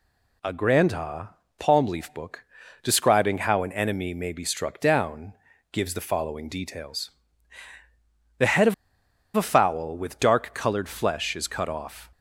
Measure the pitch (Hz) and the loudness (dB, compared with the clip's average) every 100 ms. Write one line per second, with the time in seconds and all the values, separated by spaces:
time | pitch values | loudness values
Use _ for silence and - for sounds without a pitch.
0 | _ _ _ _ 95 90 104 135 175 87 | _ _ _ _ -10 -2 4 4 4 0
1 | 78 76 101 _ _ _ - 151 120 85 | -8 -10 -14 _ _ _ 2 4 2 -4
2 | - - 80 - _ - - - - - | -8 -12 -12 -14 _ -20 -20 -8 -2 2
3 | 127 104 101 98 110 101 92 98 107 98 | 6 6 4 0 0 0 0 -2 -2 -2
4 | 90 87 90 85 85 - 76 - 151 151 | -4 -4 -6 -6 -6 -4 -6 0 2 4
5 | 85 76 92 - _ _ _ - 90 87 | 0 -6 -14 -18 _ _ _ -4 -4 -6
6 | - 87 80 76 78 92 92 87 71 71 | -4 -2 -2 -6 -8 -8 -8 -10 -10 -10
7 | - _ _ _ _ - - - _ _ | -12 _ _ _ _ -20 -20 -20 _ _
8 | _ _ _ _ 127 160 220 196 _ _ | _ _ _ _ 2 4 4 2 _ _
9 | _ _ _ 214 - 139 95 80 80 85 | _ _ _ -2 4 4 4 0 -6 -6
10 | 92 - 120 117 - - 120 101 95 - | -8 2 4 4 0 -4 -2 0 -4 -2
11 | 104 82 - 85 - - 85 78 71 - | -2 0 -6 -6 -6 -4 -4 -6 -10 -16
12 | - _ | -20 _